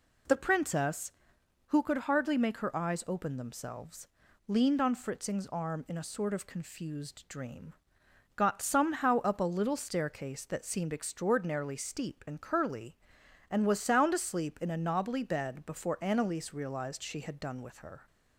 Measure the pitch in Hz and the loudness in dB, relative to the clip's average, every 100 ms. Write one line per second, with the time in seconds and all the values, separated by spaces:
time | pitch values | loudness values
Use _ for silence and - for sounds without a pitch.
0 | _ _ - 269 - 381 311 156 143 165 | _ _ 0 2 4 2 4 2 0 -2
1 | - _ _ _ _ _ _ 302 - 269 | -10 _ _ _ _ _ _ 2 4 -2
2 | - 285 302 285 226 220 208 160 170 170 | 2 2 4 2 2 0 -2 0 -2 -2
3 | - 180 160 135 120 - 120 117 135 - | -2 -4 -4 -4 -6 -10 -10 -10 -12 -16
4 | - _ _ _ - 208 262 285 262 240 | -18 _ _ _ 0 4 6 6 4 2
5 | - - - 202 190 170 160 160 - 165 | -2 -4 -4 -4 -4 -4 -2 -4 -4 -6
6 | 156 - 208 196 - 175 160 - 165 147 | -6 -2 0 -2 -4 -8 -8 -8 -6 -6
7 | 147 - - 143 127 - 160 - _ _ | -8 -12 -14 -10 -10 -10 -16 -18 _ _
8 | _ _ _ - 202 - - 277 311 302 | _ _ _ 2 2 2 2 4 4 4
9 | 262 240 202 202 180 175 214 285 - 175 | 4 4 2 2 0 2 0 0 0 0
10 | 151 - 139 135 - - - 202 165 151 | 0 -4 -8 -8 -6 -6 -2 -2 -2 -4
11 | - - 180 240 175 147 143 139 - - | -6 -2 2 2 2 -2 -2 -6 -6 -4
12 | 233 - - 151 - 330 277 120 117 _ | -6 -6 -12 -12 0 0 0 -4 -10 _
13 | _ - - - _ 208 208 208 - 240 | _ -20 -20 -20 _ 2 4 4 6 6
14 | 302 349 - 175 151 - 175 165 165 175 | 6 4 0 -2 -2 -2 -2 0 2 2
15 | 196 262 233 156 135 135 156 156 175 156 | 0 -2 0 0 -2 -6 -10 -4 -2 -2
16 | 185 220 208 165 - 147 139 135 131 139 | 2 2 2 0 -4 -6 -4 -4 -4 -6
17 | - 156 143 147 143 127 123 - - - | -8 -6 -8 -6 -6 -6 -10 -14 -16 -16
18 | - _ _ | -20 _ _